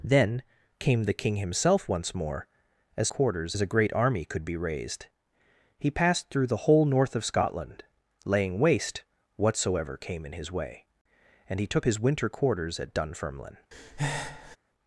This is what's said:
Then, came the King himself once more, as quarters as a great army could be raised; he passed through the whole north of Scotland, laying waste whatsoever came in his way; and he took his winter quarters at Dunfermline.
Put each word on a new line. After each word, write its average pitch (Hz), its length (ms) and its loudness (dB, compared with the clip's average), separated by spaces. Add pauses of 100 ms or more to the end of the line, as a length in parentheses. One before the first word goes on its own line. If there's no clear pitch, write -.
Then, 120 380 4 (380)
came 120 240 2
the 101 100 2
King 107 220 -2
himself 104 520 0
once 87 280 -2
more, 78 320 -6 (500)
as - 120 0
quarters 90 520 -2
as 101 100 -2
a 101 60 2
great 107 260 2
army 95 320 0
could - 180 -6
be 85 140 -4
raised; 78 480 -6 (720)
he 143 140 0
passed 175 400 0
through 131 160 2
the 120 160 -2
whole 156 220 8
north 131 300 2
of 113 100 -2
Scotland, - 580 -2 (420)
laying 98 340 0
waste 135 440 2 (320)
whatsoever 90 600 0
came 80 300 -10
in 76 80 -12
his 82 180 -10
way; 76 360 -6 (600)
and 95 120 -4
he 104 80 0
took - 180 0
his 107 160 2
winter 123 280 0
quarters 87 520 -2
at - 120 -8
Dunfermline. 78 680 -6 (1300)